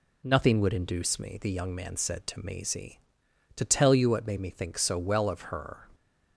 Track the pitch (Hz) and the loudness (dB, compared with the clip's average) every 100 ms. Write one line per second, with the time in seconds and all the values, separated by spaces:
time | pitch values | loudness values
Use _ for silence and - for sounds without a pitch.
0 | _ _ 131 131 131 110 101 92 90 90 | _ _ 0 4 6 4 2 0 -2 -4
1 | 87 - 101 - 104 90 90 90 87 85 | -2 -4 -6 -6 -6 -4 -6 -8 -8 -6
2 | - 85 - - 95 92 95 - - - | -6 -6 -8 -10 -10 -8 -6 -8 -10 -20
3 | _ _ _ _ _ - 127 - 139 135 | _ _ _ _ _ -8 0 6 8 8
4 | 120 113 107 98 92 - 87 - - 90 | 6 2 -2 -6 -6 -6 -8 -4 -2 -2
5 | 90 104 104 90 - 80 - - - _ | 0 0 0 -4 -8 -10 -10 -16 -20 _
6 | _ _ _ | _ _ _